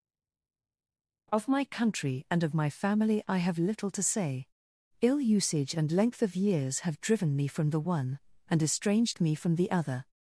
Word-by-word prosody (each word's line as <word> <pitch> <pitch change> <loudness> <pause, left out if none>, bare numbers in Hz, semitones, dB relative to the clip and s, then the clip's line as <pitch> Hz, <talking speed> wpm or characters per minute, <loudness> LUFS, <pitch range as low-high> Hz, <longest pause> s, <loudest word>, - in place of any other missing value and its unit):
Of 215 0 0
my 275 +1 +2
country 165 - -2
and 170 -1 +2
of 165 -1 -1
my 150 -2 +1
family 215 +5 +1
I 190 - 0
have 180 -1 0
little 200 +3 -1
to 200 - -5
say. 150 - 0 0.6
Ill 265 +5 +4
usage 170 - +2
and 155 -2 0
length 225 +8 +2
of 195 -5 0
years 165 -9 +1
have 170 -4 -4
driven 195 -10 +1
me 140 0 0
from 150 +3 -1
the 160 +1 0
one, 145 -5 -3 0.3
and 165 -2 +2
estranged 210 +8 +2
me 155 -3 +2
from 165 +2 0
the 180 +3 0
other. 140 -8 -2
175 Hz, 175 wpm, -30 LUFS, 150-210 Hz, 0.6 s, Ill